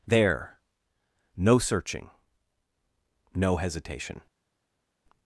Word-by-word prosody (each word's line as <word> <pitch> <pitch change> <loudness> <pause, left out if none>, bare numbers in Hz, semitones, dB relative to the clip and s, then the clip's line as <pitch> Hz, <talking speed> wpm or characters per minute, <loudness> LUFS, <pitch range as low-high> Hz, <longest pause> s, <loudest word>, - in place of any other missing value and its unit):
There 105 - +3 0.8
no 115 +7 +6
searching, - - -3 1.2
no 90 -1 +1
hesitation. 85 -2 -7
95 Hz, 55 wpm, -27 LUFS, 90-110 Hz, 1.2 s, no